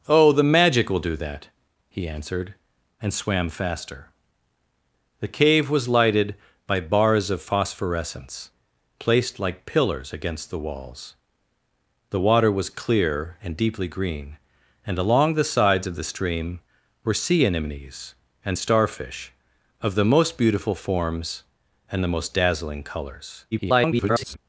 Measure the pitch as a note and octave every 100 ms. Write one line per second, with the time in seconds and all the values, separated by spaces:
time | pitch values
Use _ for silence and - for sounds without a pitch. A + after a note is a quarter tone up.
0 | - D#3 D#3 C#3 C#3+ D#3+ F3 B2 G#2+ F#2
1 | E2+ D#2 D2+ D2 - _ _ _ _ -
2 | E2+ D#2 D#2 F2+ F#2 - _ _ _ _
3 | G#2 - - F#2+ E2+ - F#2 E2+ - C#2
4 | - _ _ _ _ _ _ _ _ _
5 | _ _ G#2 - D3+ D#3 C3+ D3 B2 A#2+
6 | A2+ G#2 G2+ G#2 _ _ - G2 D#2+ G#2
7 | A2 A2 F#2+ F#2 - G2+ F#2+ - F#2+ E2+
8 | E2 - C2 - - _ _ _ _ _
9 | - A2+ - - F#2+ F2+ - D#3 A#2 C#2
10 | C2+ D2+ E2+ D#2+ - E2+ D2+ C#2 B1+ B1
11 | - _ _ _ _ _ _ _ _ _
12 | _ G2 G2 A#2 A2 F#2+ F2+ - - A2+
13 | E2 D2 E2 - F2 E2 A2+ G#2+ F#2 F#2
14 | F#2+ D2+ C#2+ D2+ _ _ _ _ - F2+
15 | F#2+ B2 D3+ D#3 C#3+ - G2+ F#2+ F#2+ E2
16 | D#2+ - F#2 E2 E2 F2+ _ _ _ _
17 | A2+ G#2 - F3+ A2+ E2+ D2 C#2+ C#2 -
18 | - _ _ _ G2+ F#2 - A2+ G#2+ -
19 | C2 - - _ _ _ _ _ A2 F#2
20 | G#2 D3 D#3+ - A2+ G2+ - F#2+ - F#2
21 | E2 E2 E2 - _ _ _ _ _ F#2+
22 | F2+ E2 D2+ F#2 F2+ D#2 D#2 D2 D2 E2+
23 | C#2 D2+ - - _ A2 G2 B2 B2 A#2+
24 | G2+ A2+ - -